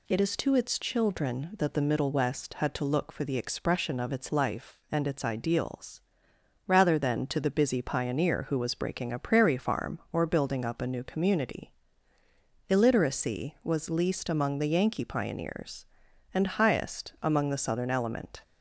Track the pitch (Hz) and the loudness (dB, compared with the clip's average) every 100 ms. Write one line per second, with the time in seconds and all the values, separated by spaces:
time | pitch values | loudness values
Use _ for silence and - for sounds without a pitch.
0 | _ 185 202 - 277 269 233 - - 233 | _ 0 0 0 2 2 2 -4 -2 0
1 | 220 190 139 123 160 202 147 151 143 151 | 0 0 -2 -2 -6 -4 -2 0 2 2
2 | 139 139 123 131 - - 147 - 139 147 | 2 2 0 -2 -12 -4 -2 -2 0 0
3 | - - 147 131 - - 165 175 - 127 | -2 -6 -4 -2 -4 -4 0 0 0 -4
4 | 123 135 - 147 131 82 - - _ 151 | -4 -6 -2 0 0 -2 -12 -20 _ -2
5 | 143 135 120 113 160 165 104 - - - | -2 -2 -4 -2 0 0 0 -8 -16 -20
6 | _ _ _ _ _ _ - 185 180 156 | _ _ _ _ _ _ 4 6 6 4
7 | 135 117 131 156 143 147 147 127 - 127 | 2 0 0 -2 0 2 0 0 -2 -2
8 | 123 127 180 127 - 135 123 - 117 - | 0 0 2 0 0 -2 -2 -4 -6 -4
9 | 120 120 - 226 208 127 - - - 160 | -6 -6 2 4 6 2 -2 -2 -4 -8
10 | - 165 165 165 139 135 120 120 127 127 | -4 -2 2 2 2 -2 -4 -4 -4 -4
11 | 127 156 180 180 123 - - _ _ _ | -6 -2 2 2 -2 -8 -16 _ _ _
12 | _ _ _ _ _ _ _ 196 233 233 | _ _ _ _ _ _ _ 6 6 6
13 | 147 - 135 104 139 - - 160 - 165 | 2 0 -4 -4 -6 -8 -2 -2 0 0
14 | 180 185 - 160 143 143 151 165 220 - | 0 0 -2 0 0 0 0 2 2 0
15 | - 123 104 101 85 - - - - - | -6 -4 -4 -6 -8 -10 -12 -16 -18 -20
16 | - - _ 190 190 - 220 139 - - | -20 -20 _ -2 -2 2 2 2 -2 -10
17 | - - 151 151 143 139 - 117 123 131 | -14 -4 0 2 2 -2 -2 -2 0 -2
18 | 117 113 - - _ _ | -2 -6 -10 -16 _ _